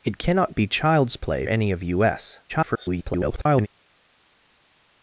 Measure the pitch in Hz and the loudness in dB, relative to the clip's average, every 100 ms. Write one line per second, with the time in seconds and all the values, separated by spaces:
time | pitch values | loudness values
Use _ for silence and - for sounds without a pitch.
0 | - - - 185 - - 104 - 156 160 | -4 -2 0 2 0 0 -2 0 2 4
1 | 127 - - 71 67 113 107 90 90 90 | 2 -2 -4 -4 0 0 0 0 0 2
2 | 110 - - - _ - 160 113 - 90 | 2 0 -8 -12 _ -4 -2 -2 -2 -4
3 | - 90 - - 151 139 104 _ _ _ | -4 -2 -2 -2 2 2 2 _ _ _
4 | _ _ _ _ _ _ _ _ _ _ | _ _ _ _ _ _ _ _ _ _